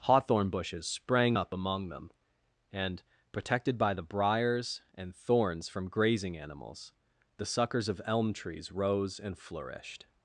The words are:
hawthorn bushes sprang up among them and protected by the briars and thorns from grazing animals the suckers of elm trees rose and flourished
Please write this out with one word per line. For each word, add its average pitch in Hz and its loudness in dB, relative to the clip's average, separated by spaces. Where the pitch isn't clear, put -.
hawthorn 117 6
bushes 87 -4
sprang 120 2
up 92 0
among 95 -2
them 73 -12
and 95 -4
protected 123 0
by 104 2
the 92 -4
briars 113 0
and 92 -12
thorns 95 2
from 92 -4
grazing 104 2
animals 73 -14
the - -6
suckers 117 0
of 92 -2
elm 110 2
trees 80 -10
rose 98 0
and 98 -6
flourished - -10